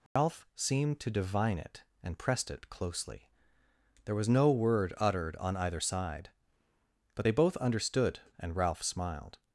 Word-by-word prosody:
Ralph 150 +5 0
seemed 145 +2 +1
to 120 - -3
divine 100 -1 0
it - - -14 0.2
and 85 0 -8
pressed 130 -1 0
it - - -12
closely. 85 -2 -7 0.7
There 105 - -3
was 105 +2 -1
no 135 +4 +7
word 115 -7 +3
uttered 95 -6 0
on 95 +1 -3
either 90 -3 -2
side. 95 -5 -3 0.9
But 105 - -4
they 110 +1 +4
both 165 +10 +4
understood 120 -6 +1 0.2
and 85 0 -7
Ralph 90 -3 0
smiled. 90 -4 -4
100 Hz, 150 wpm, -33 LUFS, 90-120 Hz, 0.9 s, no